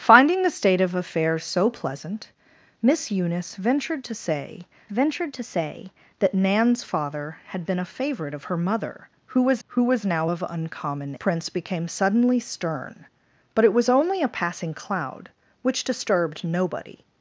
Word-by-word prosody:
Finding 275 Hz, +11 st, +10 dB
the 365 Hz, -, +4 dB
state 190 Hz, -, +3 dB
of 185 Hz, -1 st, +2 dB
affairs 160 Hz, -2 st, 0 dB
so 190 Hz, +4 st, +2 dB
pleasant, 165 Hz, -, -7 dB, 0.5 s
Miss 270 Hz, +1 st, +3 dB
Eunice 175 Hz, -1 st, -2 dB
ventured 265 Hz, -, -1 dB
to 230 Hz, -, -6 dB
say 175 Hz, +2 st, -5 dB, 0.2 s
ventured 285 Hz, -, 0 dB
to 245 Hz, -, -6 dB
say 185 Hz, +2 st, -5 dB, 0.3 s
that 195 Hz, -1 st, +2 dB
Nan's 215 Hz, +6 st, +3 dB
father 150 Hz, +1 st, -4 dB
had 185 Hz, -2 st, -7 dB
been 185 Hz, +2 st, -1 dB
a 180 Hz, -, -2 dB
favorite 210 Hz, -, -4 dB
of 145 Hz, -, -10 dB
her 180 Hz, -, -3 dB
mother, 195 Hz, +7 st, -3 dB, 0.2 s
who 255 Hz, -, +3 dB
was 255 Hz, -2 st, +2 dB
who 245 Hz, 0 st, +2 dB
was 245 Hz, -4 st, +2 dB
now 165 Hz, -3 st, +1 dB
of 175 Hz, +1 st, -2 dB
uncommon 145 Hz, -4 st, -6 dB
Prince 170 Hz, +1 st, -1 dB
became 170 Hz, -1 st, -4 dB
suddenly 230 Hz, +8 st, +3 dB
stern, 165 Hz, -, -6 dB, 0.5 s
but 220 Hz, -, +5 dB
it 230 Hz, -, +7 dB
was 240 Hz, 0 st, +3 dB
only 315 Hz, +9 st, +4 dB
a 280 Hz, -, +3 dB
passing 175 Hz, -5 st, -3 dB
cloud, -, -, -6 dB, 0.3 s
which 255 Hz, 0 st, 0 dB
disturbed 175 Hz, -11 st, 0 dB
nobody. 175 Hz, +1 st, -3 dB
190 Hz, 160 wpm, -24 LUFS, 170-245 Hz, 0.5 s, Finding